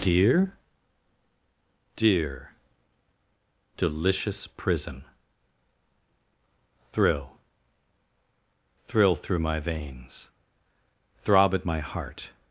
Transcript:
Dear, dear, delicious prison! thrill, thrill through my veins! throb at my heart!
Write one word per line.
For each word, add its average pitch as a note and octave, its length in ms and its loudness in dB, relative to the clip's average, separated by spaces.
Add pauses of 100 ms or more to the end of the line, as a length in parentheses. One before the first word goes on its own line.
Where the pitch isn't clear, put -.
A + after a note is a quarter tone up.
Dear, A2+ 560 2 (1400)
dear, D#2+ 560 0 (1200)
delicious F2 720 -2
prison! D2 560 -4 (1800)
thrill, D#2+ 600 0 (1500)
thrill G2 300 4
through F2 240 -4
my D#2+ 200 -2
veins! D2 720 -8 (840)
throb F#2+ 400 4
at F2 100 -4
my E2 140 -2
heart! D2+ 500 -10 (220)